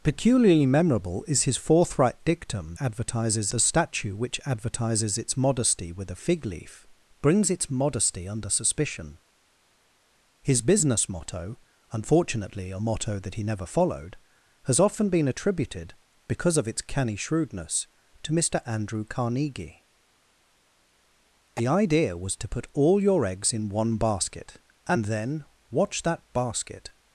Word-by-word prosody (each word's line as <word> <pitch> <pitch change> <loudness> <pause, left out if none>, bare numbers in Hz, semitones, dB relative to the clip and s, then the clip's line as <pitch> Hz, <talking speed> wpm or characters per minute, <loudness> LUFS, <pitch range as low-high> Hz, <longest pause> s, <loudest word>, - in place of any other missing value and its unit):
Peculiarly 195 - +5
memorable 130 - +2
is 140 -5 +4
his 135 -7 +1
forthright 155 -6 +3
dictum 110 - -3
advertises 115 -3 -1
the 120 - -2
statue 115 - +2
which 125 +4 -4
advertises 115 -4 -1
its 115 - -2
modesty 130 -9 +2
with 95 +1 -11
a - - -9
fig 170 - -2
leaf 90 -8 -11 0.4
brings 190 +8 +5
its 180 -5 -1
modesty 120 -9 0
under 105 -1 -8
suspicion. 100 - 0 1.3
His 135 -4 +3
business 135 - +4
motto 95 -5 -10 0.3
unfortunately, 110 - -1
a 95 - -9
motto 110 -2 -3
that 95 -1 -11
he 110 - -6
never 105 -3 -5
followed 80 - -1 0.5
has 130 - +3
often 205 +2 +3
been 170 -6 +2
attributed, 120 - -3 0.4
because 175 -2 +1
of 145 - +1
its 115 - -3
canny 120 -7 -3
shrewdness, 105 - -2 0.4
to - - -6
Mister 165 0 +2
Andrew 110 -1 -5
Carnegie. 120 - -5 1.7
The 115 +1 0
idea 160 - +2
was 95 +2 -4
to 115 - -9
put 120 +3 -9
all 170 +8 +4
your 195 -4 +3
eggs 95 +3 +1
in 110 -2 -4
one 110 +2 -1
basket 110 -5 -3 0.3
and 115 - +1
then 115 +8 -4 0.3
watch 195 +7 0
that 170 -1 -1
basket! 125 -3 -4
115 Hz, 135 wpm, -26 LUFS, 105-150 Hz, 1.7 s, Peculiarly